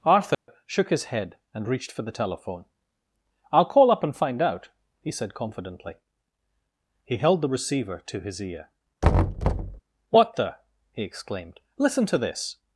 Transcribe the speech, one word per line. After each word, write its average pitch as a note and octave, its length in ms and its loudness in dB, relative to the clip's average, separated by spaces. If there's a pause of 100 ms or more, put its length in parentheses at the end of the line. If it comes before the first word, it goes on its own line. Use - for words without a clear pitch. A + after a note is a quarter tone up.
Arthur F3+ 500 2 (120)
shook - 240 -2
his D#3+ 160 0
head G2+ 320 -6 (160)
and G#2+ 140 -6
reached B2+ 240 -4
for - 100 -8
the A2 100 -8
telephone. F#2 540 -6 (840)
"I'll E3 140 6
call B3+ 280 6
up - 120 2
and D3 120 -2
find C3 240 -2
out," C3 300 -2 (320)
he C#3 100 -6
said G#2+ 220 -8
confidently. F#2 640 -10 (1080)
He A#2+ 140 -4
held D#3+ 240 2
the C#3+ 80 -2
receiver B2+ 560 -4
to G#2 140 -8
his F#2+ 200 -10
ear. F2 300 -10 (1400)
"What A3 280 4
the" G#2+ 200 -4 (360)
he A#2 100 -8
exclaimed. F2+ 580 -10 (180)
"Listen C4 280 2
to F3 120 0
this!" - 380 -6 (200)